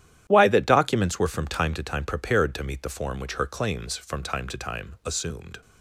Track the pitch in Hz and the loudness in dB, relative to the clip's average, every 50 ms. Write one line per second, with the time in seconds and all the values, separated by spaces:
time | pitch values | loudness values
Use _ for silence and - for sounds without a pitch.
0 | _ _ _ _ _ _ 202 208 202 - - 101 - - 131 135 151 - - 113 | _ _ _ _ _ _ 8 8 8 8 6 4 6 6 6 6 6 4 2 2
1 | 98 85 - - 85 80 - - 78 - - - 85 80 80 78 76 - - 71 | 2 0 0 0 -2 0 0 -4 -4 -4 0 0 0 0 0 -4 -6 -4 -4 -4
2 | 71 - - 71 - - 123 104 80 69 64 - 69 67 67 64 - 65 - - | -4 -4 -6 -6 -2 0 2 2 2 2 0 -6 -6 -6 -6 -6 -8 -10 -6 -4
3 | 76 67 65 65 65 65 - - 69 65 - - 120 110 80 62 57 62 - - | -4 -4 -4 -6 -6 -8 -4 -4 -4 -4 -4 -4 -2 -2 -2 -4 -6 -8 -10 -10
4 | - - - 71 69 - - 67 64 - - - - - 58 57 50 55 71 - | -8 -8 -8 -8 -6 -4 -6 -6 -6 -8 -10 -8 -8 -8 -8 -8 -10 -12 -16 -10
5 | _ 80 - - - 85 78 50 50 - 87 - _ _ _ _ | _ -6 -6 -4 -4 -6 -8 -8 -12 -16 -18 -18 _ _ _ _